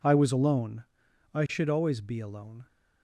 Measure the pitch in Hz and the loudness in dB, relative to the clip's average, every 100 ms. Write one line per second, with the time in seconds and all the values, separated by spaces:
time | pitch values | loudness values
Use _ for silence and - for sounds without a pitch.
0 | 143 147 139 131 143 135 113 110 - _ | 6 4 4 4 2 2 -2 -10 -16 _
1 | _ _ _ 151 151 - 151 151 165 120 | _ _ _ -4 -4 -2 0 0 0 -2
2 | 104 117 107 104 107 113 123 _ _ _ | -6 -8 -8 -12 -16 -18 -20 _ _ _